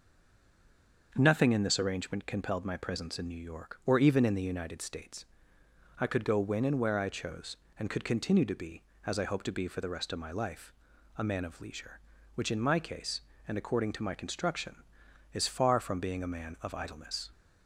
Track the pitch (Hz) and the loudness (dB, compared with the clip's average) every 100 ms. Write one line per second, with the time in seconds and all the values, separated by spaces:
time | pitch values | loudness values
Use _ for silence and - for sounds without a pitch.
0 | _ _ _ _ _ _ - _ _ _ | _ _ _ _ _ _ -20 _ _ _
1 | _ - 143 156 135 110 98 - 98 92 | _ 6 6 8 6 6 2 2 2 0
2 | - 101 - 101 - 92 98 87 - 87 | -4 -6 -4 -4 -2 -2 -2 -6 -6 -6
3 | 82 - 87 85 85 80 - - - 127 | -6 -6 -6 -8 -10 -12 -12 -6 4 8
4 | 143 135 117 98 92 90 82 82 - - | 8 8 4 4 0 -4 -6 -8 -8 -10
5 | - - - - - - - - - - | -12 -16 -16 -20 -20 -20 -20 -20 -20 -4
6 | 127 123 107 104 101 104 135 143 113 104 | 0 0 2 2 4 2 2 2 2 2
7 | 98 - 85 85 - - _ - 107 123 | 0 -4 -8 -10 -12 -16 _ -6 -4 -4
8 | - 117 - 196 110 92 82 82 - - | 0 0 4 4 4 0 -6 -12 -20 -8
9 | - 101 92 98 - 98 90 - 92 85 | -4 -2 0 -2 -2 -2 -4 -4 -6 -6
10 | - 87 80 87 107 80 - _ - - | -6 -6 -6 -4 -4 -6 -18 _ -20 -20
11 | - - 107 95 87 - - - - - | -14 -4 -2 0 -2 -8 -12 -12 -14 -20
12 | - - - - 110 110 127 160 - 82 | -20 -20 -10 -6 -2 2 2 2 -2 -8
13 | - - - - - 104 - 120 110 - | -6 -8 -10 -16 -6 -6 0 0 0 -2
14 | 104 87 90 - 175 - - - - - | -4 -4 -8 -2 -2 -2 -8 -12 -20 -20
15 | - - - 107 - - 127 123 - 92 | -20 -20 -10 -4 -4 4 4 4 2 -2
16 | 92 92 90 85 82 80 98 92 - 78 | -2 -2 -4 -6 -8 -8 -8 -6 -8 -10
17 | 78 - - - _ _ | -8 -8 -8 -18 _ _